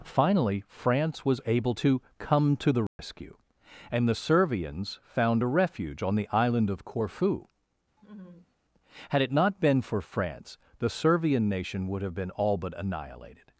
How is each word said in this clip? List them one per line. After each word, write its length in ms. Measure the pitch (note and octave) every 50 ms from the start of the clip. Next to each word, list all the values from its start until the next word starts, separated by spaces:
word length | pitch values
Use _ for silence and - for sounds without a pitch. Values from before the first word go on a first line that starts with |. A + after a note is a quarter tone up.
| -
Finally 600 | - - - C#3 F3 G3+ F#3 B2+ G#2 G2 G2+ -
France 580 | _ - - - B2 B2 C#3 D#3 D#3+ D3 - -
was 160 | C3+ C3 A2 -
able 300 | A2+ A2+ B2 A2+ B2+ A2+
to 280 | - - C#3 C3+ B2+ _ _ _ _
come 360 | - - D3+ D3 D3 D3 C#3+
to 160 | - - - -
the 100 | A#2+ A2
rescue 540 | G2+ _ - - - - - - - - _ _ _ _ _ _ - - - - -
and 180 | B2 A#2+ A#2+ A#2
the 60 | A2
Servians 840 | - - - D#3 F3 F#3+ D#3+ B2 F#2+ E2 C#2+ D2 F2 G2+ - - - _
found 400 | _ - C3 A#2 A#2 A#2 A2+
a 60 | B2
refuge 540 | B2 C3+ F3 F#3+ E3+ - - F2+ D2 C#2+ -
on 140 | G#2 F#2 G#2
the 120 | G#2+ G2+ -
island 380 | - A2 A#2+ B2 A#2+ A#2+ A2 G2
of 160 | G2 F2 -
Corfu. 600 | - - - A2 G2 - - F3 G3+ D#3 - - _ _ _ _ _ _ _ _ _ _ _ G#3 G#3 G#3 G3 F3+ F3 F3 E3+ - _ _ _ _ _ _ _ _ _ - - - -
Had 120 | - C#3
it 100 | C3+ B2
not 280 | C3+ D3 F3 G#3 G3 _
been 220 | E3 D3 C3+ C3
for 180 | A#2 - A#2 G#2
France 580 | - - - A#2 F#2+ E2+ C#2 - - - - _ _ _ _ _
the 120 | A#2+ A2+
Servian 580 | - - - D#3 E3+ E3+ E3 D#3 C3+ A#2+ A2 G#2
nation 400 | G2 F#2 F#2 - - G2 F#2+ F#2+
would 140 | G2 G2
have 120 | G2 F#2+ E2+
been 160 | G2 F#2 F#2
all 260 | - - G#2 G#2 G2+ F2
but 200 | F2 F2+ E2 F2
annihilated. 760 | G2 G2 F2+ D#2 D2+ C2+ - B1 B1 - - - _ _ _